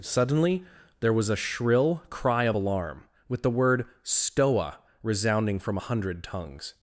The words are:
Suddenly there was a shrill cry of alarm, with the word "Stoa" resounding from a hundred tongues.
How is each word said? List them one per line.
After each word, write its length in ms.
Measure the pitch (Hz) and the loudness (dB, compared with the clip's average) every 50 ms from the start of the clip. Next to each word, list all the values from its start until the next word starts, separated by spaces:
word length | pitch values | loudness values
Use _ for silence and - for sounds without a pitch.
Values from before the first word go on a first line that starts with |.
Suddenly 640 | - - - 123 123 127 143 156 165 175 185 180 185 - - - - _ _ _ | -8 -2 0 0 2 2 2 2 2 2 0 -2 -6 -12 -20 -20 -20 _ _ _
there 140 | 113 113 110 | 0 2 2
was 160 | 113 107 104 | 2 2 0
a 60 | 107 | -2
shrill 680 | - - - - - 120 117 117 123 139 160 170 160 - - | -2 -2 -6 -6 -2 2 4 4 4 4 2 0 -2 -8 -14
cry 360 | - - - 131 120 120 120 | -14 -2 0 0 2 2 2
of 120 | 117 107 | 2 2
alarm, 540 | 104 98 98 98 95 85 78 71 67 - _ _ _ _ | 0 0 0 -2 -2 -4 -6 -10 -12 -18 _ _ _ _
with 160 | _ 123 120 | _ -6 -2
the 80 | - 127 | 0 0
word 340 | 117 123 127 127 127 127 117 - _ _ _ | 2 4 4 4 2 2 -2 -8 _ _ _
"Stoa" 760 | - - - - - - 143 135 139 127 104 80 73 - - _ _ _ _ - | -2 -2 -2 -2 0 2 2 2 4 2 2 0 -2 -8 -14 _ _ _ _ -4
resounding 560 | 110 107 95 104 113 107 110 110 107 101 95 | -2 -2 0 0 0 2 2 2 0 -2 -2
from 180 | - - 101 | -4 -4 -4
a 100 | 92 - | -4 -4
hundred 380 | - 123 113 95 95 90 87 | -4 -4 -2 -2 -4 -6 -8
tongues. 540 | 85 - - 95 85 73 69 73 - - - _ _ _ | -10 -10 -10 -10 -10 -10 -14 -14 -16 -18 -18 _ _ _